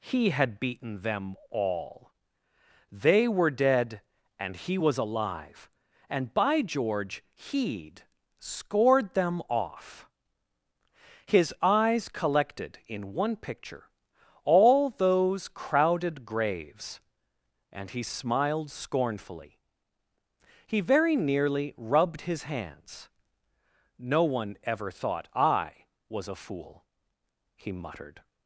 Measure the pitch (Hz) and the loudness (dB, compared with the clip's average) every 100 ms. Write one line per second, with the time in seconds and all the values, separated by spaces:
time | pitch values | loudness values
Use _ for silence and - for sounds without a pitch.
0 | - 254 220 135 131 104 131 120 120 104 | -2 0 2 2 0 0 -6 -6 -10 -6
1 | 107 104 98 95 - 113 98 85 78 - | -4 -4 -6 -12 -8 -2 -2 -2 -6 -16
2 | - _ _ _ _ _ _ _ _ 101 | -20 _ _ _ _ _ _ _ _ 2
3 | 135 202 240 190 165 131 135 127 120 110 | 4 6 4 2 2 2 2 4 0 -8
4 | _ _ _ - 95 90 - 185 156 127 | _ _ _ -12 -10 -8 -4 0 2 2
5 | 110 110 104 85 73 - - _ _ _ | -2 -2 -4 -6 -12 -20 -20 _ _ _
6 | _ 139 127 - 233 311 208 147 113 104 | _ -6 -2 0 2 0 -2 -2 -2 -2
7 | 98 - _ _ - 277 233 104 78 - | -4 -10 _ _ -6 -4 -2 -4 -10 -20
8 | _ _ _ _ - - - 208 240 262 | _ _ _ _ -14 -14 -4 4 6 6
9 | 208 202 175 175 - 117 90 - - - | 4 0 0 -2 -2 -2 -2 -8 -18 -20
10 | - _ _ _ _ _ _ _ _ _ | -20 _ _ _ _ _ _ _ _ _
11 | - - - 202 165 - 180 214 220 233 | -20 -20 4 4 4 0 2 4 2 0
12 | - - 160 143 143 - - - - 104 | -4 -2 2 2 0 -6 -12 -12 -12 -10
13 | 98 101 107 214 - 120 - 71 _ _ | -8 -4 -4 -4 -10 -12 -14 -18 _ _
14 | _ _ _ _ - 175 226 277 285 - | _ _ _ _ 4 8 8 6 2 2
15 | 185 185 185 190 - - - 143 160 175 | 2 4 2 -2 -8 -14 0 4 4 2
16 | 170 147 110 110 107 90 76 - - - | -2 -8 -6 -2 -2 -2 -8 -16 -16 -16
17 | _ _ _ _ _ _ _ 98 98 123 | _ _ _ _ _ _ _ -14 -8 -8
18 | 113 - 123 123 143 156 151 - - 139 | -8 -8 -2 0 0 -2 -6 -14 -4 -2
19 | 123 104 - 85 73 _ _ _ _ _ | -2 -4 -10 -14 -16 _ _ _ _ _
20 | _ _ _ _ _ - _ 214 170 285 | _ _ _ _ _ -20 _ -4 2 4
21 | 330 302 147 139 143 143 143 - 113 147 | 4 2 2 2 2 0 -4 -8 2 4
22 | 175 156 175 165 143 139 87 71 - - | 2 -2 -6 -6 -4 -8 -8 -14 -20 -20
23 | - _ _ _ _ _ _ _ _ _ | -20 _ _ _ _ _ _ _ _ _
24 | 123 151 165 127 104 101 - 107 101 - | 0 2 4 0 -4 -6 -4 -4 -6 -6
25 | 117 85 - 123 151 117 80 - _ _ | -4 -4 -6 0 2 2 -2 -12 _ _
26 | _ 107 98 92 - 92 80 - _ _ | _ -8 -8 -12 -10 -12 -12 -20 _ _
27 | _ _ _ _ _ _ 107 90 82 - | _ _ _ _ _ _ -10 -8 -10 -14
28 | 73 71 _ _ | -18 -20 _ _